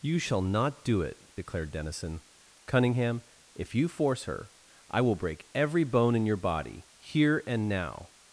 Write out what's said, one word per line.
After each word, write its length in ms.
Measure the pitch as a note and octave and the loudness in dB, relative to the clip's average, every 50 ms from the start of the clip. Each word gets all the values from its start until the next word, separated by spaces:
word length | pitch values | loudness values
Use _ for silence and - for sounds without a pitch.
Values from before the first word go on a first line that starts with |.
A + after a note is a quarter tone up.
"You 180 | - D3 E3 F3 | -2 0 0 0
shall 220 | - - C3 G2 | 0 0 0 0
not 420 | F#2 F#2+ G2 G#2+ B2 D3 C3 - - | 2 2 2 2 0 0 -2 -4 0
do 180 | B2+ A2+ F#2+ | 0 2 2
it!" 360 | D#2+ C#2 - - - - - | 2 -2 -6 -12 -20 -14 -12
declared 360 | - F2+ - - F2 D#2+ D2+ | -12 -10 -6 -6 -6 -6 -4
Dennison. 500 | D2+ D#2+ D2+ D#2 D#2+ - - E2 D#2+ D#2 - - - - - - - - - | -6 -6 -6 -6 -8 -6 -8 -8 -8 -8 -12 -16 -20 -20 -20 -20 -20 -20 -8
"Cunningham, 560 | - - B2+ B2 B2 A#2+ B2 A#2+ A#2+ A#2 A#2 - - - - - - - | 0 2 4 4 4 2 2 0 0 -2 -4 -8 -14 -20 -20 -20 -18 -10
if 200 | - - - - | -10 -8 -2 0
you 140 | A2+ D#3 E3+ | 0 0 0
force 360 | - - D#3 C#3 B2+ - - | 0 0 0 0 0 -2 -4
her 280 | - C2+ G1+ - G#2 - - - - - - - - | -8 -8 -8 -10 -14 -20 -20 -20 -20 -20 -20 -14 -4
I 100 | - A2 | 0 2
will 160 | B2+ A#2+ G#2 | 4 2 2
break 320 | E2+ F#2 E2+ D#2 - - - - | 2 -2 -4 -4 -6 -14 -6 -2
every 300 | C3+ D3 D3 D#3 F3 D#3+ | 0 0 2 2 0 0
bone 300 | C3 B2+ A#2+ A#2 A#2+ A#2+ | 4 4 4 4 6 4
in 100 | A2+ A2 | 4 2
your 120 | G#2+ G#2+ | 2 0
body 500 | F#2+ F#2 F#2 E2 D#2 - A#1 - F#2+ - - - | 0 0 0 0 0 -4 -6 -12 -14 -18 -20 -20
here 460 | - - - - D#3 D3+ D3 D3+ D3 - | -20 -18 -2 2 4 4 4 4 0 -2
and 220 | - B2 A2 G#2+ G#2+ | -2 -2 -2 0 0
now!" 400 | G2+ F#2+ F2 C#2+ G#1 - F2+ - - - - - | 0 -2 -2 -4 -6 -10 -14 -18 -20 -20 -20 -20